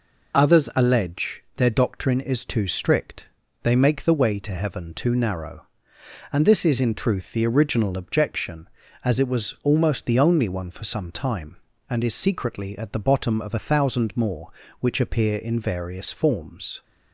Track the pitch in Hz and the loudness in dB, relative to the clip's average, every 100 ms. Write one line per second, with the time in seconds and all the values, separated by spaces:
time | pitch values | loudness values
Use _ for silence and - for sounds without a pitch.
0 | _ _ _ 139 143 165 143 135 123 123 | _ _ _ 2 6 6 4 2 4 2
1 | 90 85 - - _ - 123 110 123 - | 0 -6 -10 -10 _ 0 0 2 0 0
2 | 135 127 135 127 - 120 95 - - 120 | -2 0 0 -4 -2 -2 0 0 2 0
3 | - - - _ _ _ 120 123 139 151 | 0 -20 -20 _ _ _ 0 4 2 2
4 | - 156 120 104 98 87 101 95 85 80 | 0 2 2 0 -6 -4 -6 -6 -10 -4
5 | 120 123 117 87 78 80 _ _ _ _ | -2 0 0 -4 -8 -14 _ _ _ _
6 | - - - 143 160 220 170 127 123 107 | -20 -20 -4 2 4 4 4 2 0 0
7 | - 95 - 113 117 127 151 120 101 92 | 0 -2 -2 -2 2 2 2 2 0 -2
8 | 90 - 151 - - 82 80 _ _ - | -2 0 0 -2 -8 -12 -18 _ _ -6
9 | 123 123 131 123 104 - 143 156 160 139 | -2 0 0 0 -4 -4 0 2 2 0
10 | - 117 156 170 104 92 92 - - 110 | 0 2 4 4 0 -4 -8 -6 -4 -4
11 | 87 - 135 104 76 - _ _ _ 120 | -6 -6 -4 -4 -8 -16 _ _ _ -2
12 | 120 - 196 180 123 - 98 101 107 - | -2 0 0 0 -6 -6 -10 -8 -6 -4
13 | 113 139 - 110 104 110 - 147 139 123 | 2 2 2 -2 -2 -6 0 0 2 0
14 | 110 117 110 78 80 - - _ 123 - | -2 -2 -2 -4 -10 -20 -20 _ -4 -2
15 | 117 117 107 104 - 117 110 90 87 92 | -2 0 0 -2 -4 -4 -2 -4 -6 -4
16 | - - 156 104 78 85 - - _ _ | -6 0 0 0 -6 -12 -12 -12 _ _
17 | _ | _